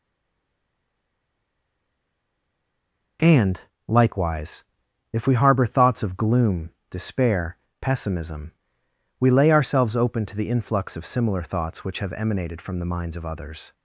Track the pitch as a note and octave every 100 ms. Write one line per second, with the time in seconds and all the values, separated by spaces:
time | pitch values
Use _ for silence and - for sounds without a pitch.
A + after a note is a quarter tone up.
0 | _ _ _ _ _ _ _ _ _ _
1 | _ _ _ _ _ _ _ _ _ _
2 | _ _ _ _ _ _ _ _ _ _
3 | _ _ E3 D3 F#2+ F#2 - _ - A#2
4 | A#2 - E2+ D#2+ D2+ - _ _ _ _
5 | _ A2+ C3+ B2 C#3 B2+ A#2+ - B2+ -
6 | G2 F#2 A2 B2 A#2 F2+ D#2+ _ _ F#2
7 | - - B2+ G2 E2+ - _ _ - C3+
8 | G#2 F2 D#2+ D2+ D#2 _ _ _ _ _
9 | _ _ B2+ B2+ D3+ D#3 C3 C#3 A#2 A#2+
10 | A#2+ A#2 G#2 G2+ G2 A#2+ - G#2 - E2+
11 | - B2+ A#2 F#2 E2+ F#2 E2 - G2 -
12 | F#2+ - A2 G2+ F2 E2 - F2+ F2 F2
13 | E2+ E2 D#2+ D2+ D2 D#2 - _